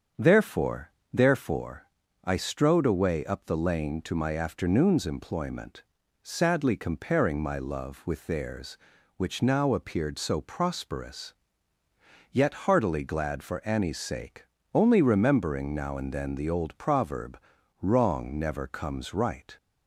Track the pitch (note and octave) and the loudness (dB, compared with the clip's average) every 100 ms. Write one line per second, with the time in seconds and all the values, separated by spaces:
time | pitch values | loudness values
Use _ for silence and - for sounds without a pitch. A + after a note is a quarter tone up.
0 | _ - A#2+ G#3+ - - C2+ A#1+ - _ | _ 2 6 6 4 -2 -2 -4 -12 _
1 | _ - B2+ C3 - C#2 A#1+ B1+ _ _ | _ 4 4 4 -2 -6 -6 -16 _ _
2 | _ _ F2+ F#2 - - D3 F3 C3+ F2+ | _ _ -2 -2 -2 2 4 4 4 2
3 | F#2+ D#2+ C#2 G2 - E2 E2+ E2 D2+ D#2 | 2 0 -2 -6 -2 0 0 0 -2 -6
4 | - E2+ D#2+ D#2 E2 - F2+ G#2 F#3+ E3 | -4 -2 -2 -2 -4 -2 2 4 4 2
5 | E2 C#2 - F2+ C#2+ A#1+ A1 - _ _ | 0 -6 -6 -6 -6 -8 -12 -20 _ _
6 | _ _ - - E3+ E3+ C#3 G2 - D#2 | _ _ -14 -2 0 2 0 0 -2 -6
7 | - E3 G#2 D2 D2+ C#2 C2+ C#2 C2 C#2 | 0 2 2 0 -2 -4 -6 -6 -8 -8
8 | - D#2+ - D#2+ B1+ B1+ C2+ - _ _ | -6 -6 -4 -4 -4 -10 -16 -18 _ _
9 | _ _ F#2 - A#2+ C3+ C#3+ G2 - F2 | _ _ -6 0 0 2 0 0 -2 -4
10 | D2+ D2 - D#2+ - - F3 - - C#2 | -4 -6 -4 -4 -6 -4 -4 -4 -8 -10
11 | B1 - - _ _ _ _ _ _ _ | -10 -16 -18 _ _ _ _ _ _ _
12 | _ - _ A#2 C#3+ - - F#3 G#2 D#2 | _ -20 _ 2 2 0 2 4 4 0
13 | C2+ D#2 D2 C#2+ - F2+ G#2+ A2 F2 D2 | -2 -2 -2 -4 -6 -8 -2 0 0 -4
14 | - B1+ A#1 - _ _ _ D3 A3+ A3+ | -6 -8 -8 -18 _ _ _ 2 6 6
15 | C3 G2+ A#2+ C#3 F2 C#2 C#2 D2 C#2+ C2+ | 6 6 6 4 2 -2 -4 -4 -4 -6
16 | C#2 C#2 C#2 C#2 D2+ E2+ D#2+ - - C#3 | -6 -4 -4 -4 -2 -2 -4 -6 -2 -2
17 | F2 B1+ A#1+ - _ _ _ _ F#2 B2 | -2 -6 -10 -16 _ _ _ _ 2 4
18 | A2+ C#2 A#1+ D2 D#2 C#2+ C2+ - D#2+ C2+ | 4 0 -4 -4 -4 -4 -8 -6 -6 -6
19 | B1+ F2+ A#2 D2+ - - _ _ | -6 -2 -2 -4 -16 -20 _ _